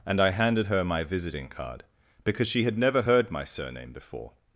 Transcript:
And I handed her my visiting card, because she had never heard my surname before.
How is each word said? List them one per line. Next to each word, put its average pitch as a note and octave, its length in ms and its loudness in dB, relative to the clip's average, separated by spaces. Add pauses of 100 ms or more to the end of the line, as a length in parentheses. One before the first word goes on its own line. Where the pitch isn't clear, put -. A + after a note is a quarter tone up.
And G2 160 0
I F#2+ 100 6
handed A2 360 0
her G2 200 2
my E2 180 0
visiting D#2 460 -4
card, A#1+ 340 -10 (400)
because A2 240 0
she A#2+ 160 2
had A2 140 2
never B2+ 260 4
heard A#2+ 300 4
my C#2+ 140 -6
surname B1+ 480 -10
before. A#1 400 -12 (220)